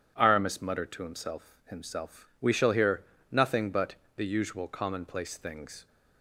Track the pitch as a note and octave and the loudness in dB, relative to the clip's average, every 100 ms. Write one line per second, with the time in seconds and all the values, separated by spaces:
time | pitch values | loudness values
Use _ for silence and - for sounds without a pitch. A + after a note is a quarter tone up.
0 | _ - A2+ G#2 G2 - F#2 F2+ E2 - | _ 4 6 8 4 -2 -4 -4 -4 -8
1 | E2+ D#2 F2+ D#2+ - _ - F2 - E2+ | -10 -8 -8 -10 -14 _ -14 -12 -8 -8
2 | D#2+ - - _ A#2+ A2+ B2 A2 G#2 F2+ | -8 -14 -20 _ 0 4 4 6 4 2
3 | - _ _ B2+ C3 A#2 G#2 G2 F#2 - | -6 _ _ 0 2 2 0 -2 -2 -6
4 | _ - G2+ G#2+ G#2 F#2 F2+ - G2 F#2 | _ -6 -2 0 -2 -6 -10 -6 -4 -4
5 | F2 F#2+ E2+ - E2+ D#2 D2 - - _ | -6 -8 -8 -10 -10 -10 -14 -16 -20 _
6 | _ _ | _ _